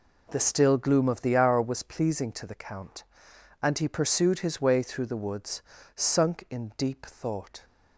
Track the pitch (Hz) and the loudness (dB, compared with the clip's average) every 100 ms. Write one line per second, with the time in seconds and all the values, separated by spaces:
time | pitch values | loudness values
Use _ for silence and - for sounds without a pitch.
0 | _ _ - 135 - - 139 135 139 139 | _ _ -8 -2 0 4 4 4 4 2
1 | 131 117 123 127 127 120 117 123 - - | 2 0 2 4 6 4 2 -4 -8 -2
2 | 160 156 120 - 98 107 - 98 92 - | 0 0 -6 -8 -12 -14 -12 -12 -12 -16
3 | - _ - - - _ 147 143 151 - | -20 _ -20 -20 -20 _ -2 0 -2 0
4 | 147 - 175 185 175 - 135 127 123 - | 0 2 2 2 -4 0 2 4 2 -6
5 | 120 117 101 104 - - _ - - - | -4 -4 -4 -6 -8 -12 _ -20 -20 -4
6 | - - 165 170 - 127 113 - 135 135 | 0 2 2 0 -10 -8 -8 -4 -4 -4
7 | - - 120 101 - - _ _ _ | -16 -8 -6 -6 -10 -20 _ _ _